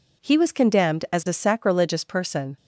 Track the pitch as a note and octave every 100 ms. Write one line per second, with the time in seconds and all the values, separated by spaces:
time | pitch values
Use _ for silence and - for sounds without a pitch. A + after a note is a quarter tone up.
0 | _ _ - D4+ E4 - A#3+ G3+ E3+ D#3+
1 | - F3 F3+ E3+ G#3 A3+ G3+ F3+ F3 E3
2 | - F#3 F3+ D3+ C3+ C#3